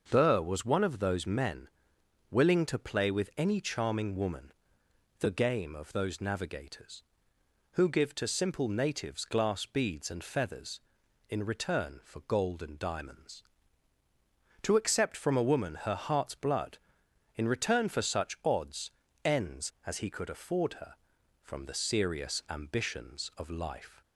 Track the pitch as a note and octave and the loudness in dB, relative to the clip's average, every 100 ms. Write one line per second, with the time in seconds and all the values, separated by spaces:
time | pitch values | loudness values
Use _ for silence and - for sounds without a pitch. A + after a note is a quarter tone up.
0 | - B2 D#3+ G#2+ E2 F#2+ A#2 D#3+ G3+ A2+ | 4 6 8 6 2 -2 2 4 2 2
1 | G2 F2+ F#2+ G#2+ B2 C2+ C2+ _ _ _ | 2 2 0 0 0 -4 -14 _ _ _
2 | _ _ _ A2 D#3+ F3 D#3 B2 - G#2+ | _ _ _ 4 6 6 2 -2 0 2
3 | G2+ G2 G2+ - F3 G#3 - - A2+ G#2+ | 4 2 0 0 0 0 -2 0 0 0
4 | G#2+ F#2 G2 D2 C2+ _ _ _ _ _ | -2 0 -2 -2 -10 _ _ _ _ _
5 | _ _ A2+ F2 B2 B2 D#2 D2+ D2+ G#2 | _ _ 0 2 2 2 -4 -8 -6 -2
6 | G2 - G2+ G2+ F2 C#2+ C#2 - - - | -2 -2 -2 -2 -4 -8 -12 -18 -16 -20
7 | _ _ _ _ _ _ _ - F3+ C#3+ | _ _ _ _ _ _ _ 2 4 4
8 | C#3+ - A#2 - F#3 - B2 G2+ D3 C#3+ | 0 0 -2 0 0 0 0 2 0 -2
9 | D2+ C2+ - A2+ A2 G2 - C#3 A#2 D2+ | -8 -10 -2 2 2 0 -2 0 0 -2
10 | - F2 - D3 B2 - - - _ _ | -8 -8 -4 -2 -2 -4 -12 -14 _ _
11 | _ _ _ G#2+ G#2 A2 - E3 D#2 C2+ | _ _ _ -4 -2 -4 0 0 -2 -8
12 | - - - A2 F#2 E2+ D#2+ D2 F2+ D#2+ | -16 -16 0 2 2 -2 -8 -4 -4 -4
13 | C#2 - E2 - _ _ _ _ _ _ | -8 -14 -18 -20 _ _ _ _ _ _
14 | _ _ _ _ _ - - G#3+ - - | _ _ _ _ _ -6 4 4 4 2
15 | G#3+ - D#3 C3+ A#2+ C#3+ F2+ D#2+ - F#2+ | 2 2 2 4 4 2 0 -4 -2 -2
16 | - D3 - - C#3+ C3+ C2+ - _ _ | 0 0 0 -4 -2 0 -2 -12 _ _
17 | _ _ _ - A2+ B2 - A#3+ A3 - | _ _ _ -2 0 0 2 2 2 0
18 | - G#2+ - - - G#2 D2+ - - _ | 0 0 -2 -2 0 0 -2 -10 -12 _
19 | _ _ D3+ D3 F2+ C2+ - _ - F#2+ | _ _ 0 0 -2 -6 -10 _ -8 -6
20 | G#2 - F2+ - - F3+ E3 - - - | -6 -6 -8 -8 -4 -2 -2 -4 -14 -16
21 | _ _ _ _ - C#2 C2+ - - A2+ | _ _ _ _ -12 -10 -8 -6 -2 0
22 | F#2 D#2 C#2+ - - D2+ D2 - - - | 0 -2 -4 -6 -6 -10 -4 -4 -4 -6
23 | A#1+ - - - E2 E2 E2 C2+ - - | -12 -12 -12 -10 -8 -6 -6 -8 -16 -20
24 | _ | _